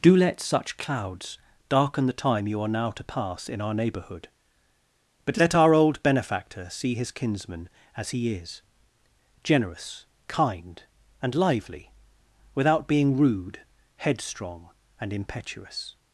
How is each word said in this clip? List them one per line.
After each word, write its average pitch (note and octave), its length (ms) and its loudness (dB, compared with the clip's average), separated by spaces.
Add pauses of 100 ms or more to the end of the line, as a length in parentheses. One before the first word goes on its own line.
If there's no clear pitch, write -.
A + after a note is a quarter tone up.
Do F3 140 10
let F3+ 240 4
such - 380 -4
clouds G2 600 -8 (320)
darken C#3 380 2
the B2 60 0
time A2 340 0
you G#2+ 140 -2
are G#2+ 60 -2
now A2 240 -2
to - 120 -14
pass F#2 440 -6
in G#2+ 140 -8
our G#2+ 120 -2
neighbourhood, G#2+ 560 -6 (960)
but C#3 120 -2
let E3+ 160 4
our D#3+ 200 6
old D#3 280 4
benefactor A2 680 -2
see B2 260 -4
his A#2+ 160 -6
kinsman F#2 580 -8 (260)
as A2 160 -8
he A#2 240 -2
is E2+ 280 -12 (840)
generous, A2+ 600 0 (220)
kind, F2+ 560 -2 (380)
and B2+ 140 -4
lively, D3 560 -2 (640)
without D3+ 320 2
being C#3+ 300 2
rude, G#2 420 2 (380)
headstrong, F2 720 -6 (300)
and G#2 120 -6
impetuous." - 840 -10 (180)